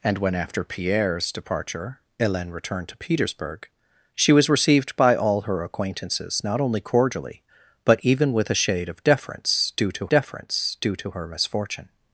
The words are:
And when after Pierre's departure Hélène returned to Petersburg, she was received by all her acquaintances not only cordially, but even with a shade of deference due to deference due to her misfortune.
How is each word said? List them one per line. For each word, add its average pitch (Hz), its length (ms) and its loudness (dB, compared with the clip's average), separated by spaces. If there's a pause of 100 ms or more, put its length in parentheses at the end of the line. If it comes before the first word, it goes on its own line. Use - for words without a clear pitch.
And 101 140 0
when 95 180 0
after 87 280 -4
Pierre's 90 680 -2
departure 87 680 -8 (200)
Hélène 92 320 0
returned 85 380 -8
to - 80 -20
Petersburg, 90 680 -4 (480)
she - 160 4
was 147 180 6
received 143 460 2
by 123 200 6
all 104 260 0
her 92 220 -4
acquaintances - 800 -6
not 107 180 -2
only 117 200 0
cordially, 120 640 0 (420)
but 113 180 8
even 131 300 2
with 110 160 0
a 104 60 0
shade 90 340 0
of - 140 -12
deference - 720 0
due 98 160 0
to 95 180 -8
deference - 720 -2
due 101 160 -2
to 98 160 -8
her 85 160 -8
misfortune. 90 600 -6 (240)